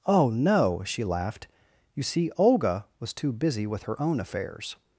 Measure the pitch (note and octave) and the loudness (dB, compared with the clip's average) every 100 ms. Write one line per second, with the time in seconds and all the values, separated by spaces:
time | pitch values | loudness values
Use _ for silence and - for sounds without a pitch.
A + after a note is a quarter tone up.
0 | - G3 C3 A2+ D#3 G#3 G#2 F2 F#2+ - | 4 4 4 4 4 4 4 0 -6 -4
1 | G#2 F2 F#2 - - _ _ _ _ - | -2 -2 -4 -6 -18 _ _ _ _ -8
2 | C3+ E3 E3 - G#3 B3 A2 F2+ - _ | -4 -2 -2 4 4 6 2 0 -6 _
3 | A#2 - D3 A2+ D#3+ A2+ G#2 G#2 - A2+ | -12 -4 -4 0 -2 -2 -4 -4 -6 -4
4 | D3+ C#3+ F2+ G2+ F#2 - - - _ | -2 -2 -4 -6 -8 -10 -14 -16 _